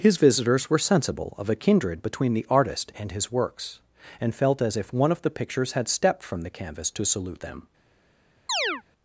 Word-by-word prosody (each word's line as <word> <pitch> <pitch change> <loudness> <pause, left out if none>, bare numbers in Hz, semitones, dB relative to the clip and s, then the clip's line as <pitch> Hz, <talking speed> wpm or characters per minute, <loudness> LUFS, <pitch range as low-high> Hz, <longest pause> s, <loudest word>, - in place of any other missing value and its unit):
His 215 -3 +6
visitors 130 -3 +5
were 160 0 +3
sensible 175 -3 +1
of 100 - -9
a 110 - +1
kindred 110 - +2
between 115 +4 -2
the 110 - -3
artist 135 +1 +2
and 105 -3 -9
his 100 0 -2
works, 125 0 -4 0.4
and 115 -1 -3
felt 135 0 +1
as 115 -2 0
if 105 - -7
one 140 +6 +3
of 175 - -2
the 155 - -1
pictures 130 -3 -4
had 120 -4 -2
stepped 190 +7 +2
from 90 - -8
the 85 +2 -9
canvas - - -5
to 105 - -5
salute 95 -4 -1
them. - - -14
125 Hz, 190 wpm, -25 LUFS, 105-145 Hz, 0.4 s, His